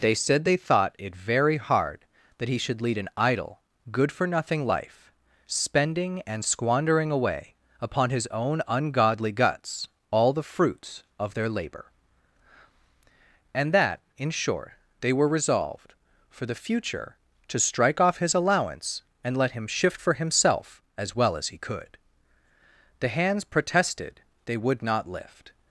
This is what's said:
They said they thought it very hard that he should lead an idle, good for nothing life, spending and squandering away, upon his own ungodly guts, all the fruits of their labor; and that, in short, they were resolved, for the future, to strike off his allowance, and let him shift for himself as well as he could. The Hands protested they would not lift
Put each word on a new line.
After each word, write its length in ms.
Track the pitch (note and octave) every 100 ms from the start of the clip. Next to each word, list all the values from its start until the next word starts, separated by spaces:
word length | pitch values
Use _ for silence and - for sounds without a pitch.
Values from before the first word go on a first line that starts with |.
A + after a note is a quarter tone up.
They 140 | A2+
said 300 | A2 - C#3+
they 120 | E3+ F3+
thought 380 | - A#2 G2 -
it 180 | G2
very 420 | F2+ F#2+ B2 D3 D#3
hard 480 | - A2+ D#2 D2+ _ _ _ _
that 100 | A#2
he 80 | A#2
should 240 | - A2+
lead 160 | A#2+ G#2
an 100 | F#2+
idle, 460 | - A#2 A#2 - - _ _ -
good 200 | G#2+ C#3+
for 140 | -
nothing 400 | F3+ E3+ - D#3
life, 480 | B2 E2+ - - _ _ _ _
spending 800 | - - - C#3+ D3+ D#3+ F3+ F#3
and 180 | - A2
squandering 680 | G#2 - A#2 B2 D#3+ D#3+ D#3
away, 420 | C#3 A#2 C#2+ - _ _ _
upon 300 | A#2 - B2
his 160 | B2+ -
own 360 | A2 B2+ D#3 -
ungodly 640 | B2 D3+ C3 A2 A2 A2
guts, 560 | G#2+ A#2+ - - - - _ _
all 240 | A2 A#2+
the 100 | D3
fruits 600 | C#3+ - D#3+ - - - _ _
of 160 | G#2
their 140 | A2+ A2+
labor; 360 | G#2 D#2+ - - _ _ _ _ _ _ - - _ _ _ _ _ _ _ _
and 180 | C#3 D3+
that, 280 | F#3+ C3 E2+ _ -
in 140 | C#3+
short, 400 | - - F2 - - _ _
they 120 | A#2
were 140 | C3 D3
resolved, 680 | D#3 D3 A2+ D2 - - _ _ _ _
for 160 | - A#2
the 80 |
future, 640 | A#2 - A#3 - D#2 G#1+ _ _ _ -
to 120 | B2
strike 420 | - - B2 D#3
off 160 | F3+ -
his 160 | E3+
allowance, 720 | F3+ F3 G3 G2 C#2+ - - _ _
and 140 | B2 C3
let 140 | B2+
him 160 | A#2 G#2+
shift 340 | - F#3 -
for 120 | -
himself 680 | D#3 E3 - E3+ G2 - - _ -
as 180 | G2+
well 200 | A#2 A#2+
as 140 | D#2+ -
he 80 | F2
could. 380 | - G2+ - - _ _ _ _ _ _ _ _ _ _
The 60 | B2
Hands 360 | C3 F3+ G#3
protested 800 | - D#3 - F3 F3+ - D#2+ - _ _
they 120 | - A#2
would 240 | A#2 B2+
not 260 | A2+ A2 F2
lift 460 | F2+ - - - _ _